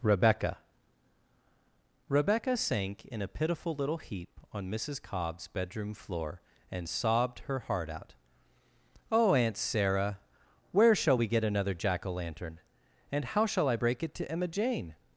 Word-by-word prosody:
Rebecca 110 -1 +4 1.5
rebecca 210 - +3
sank 100 - -1
in 115 -5 -7
a 100 - -2
pitiful 160 - -2
little 145 +3 -1
heap 100 - -9 0.2
on 100 -3 -6
Missus 115 +7 -3
Cobb's 85 -3 -5
bedroom 105 +3 -5
floor 85 -4 -6 0.3
and 90 -2 -5
sobbed 120 +3 +1
her 135 -1 -3
heart 95 -8 -2
out. 80 0 -10 1.0
"Oh, 225 -5 +6
Aunt 115 -5 +3
Sarah, 100 -1 +1 0.5
where 220 +3 +8
shall 135 - +4
we 115 - +3
get 115 0 +2
another 100 -2 +1
Jack 90 +1 -1
o' 90 - -2
lantern, 85 -1 -7 0.5
and 145 -2 -1
how 210 - +3
shall 195 -9 +2
I 120 - +3
break 120 +5 0
it 160 - -5
to - - -5
Emma 175 +2 0
Jane? 190 - -2
110 Hz, 150 wpm, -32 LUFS, 95-145 Hz, 1.5 s, where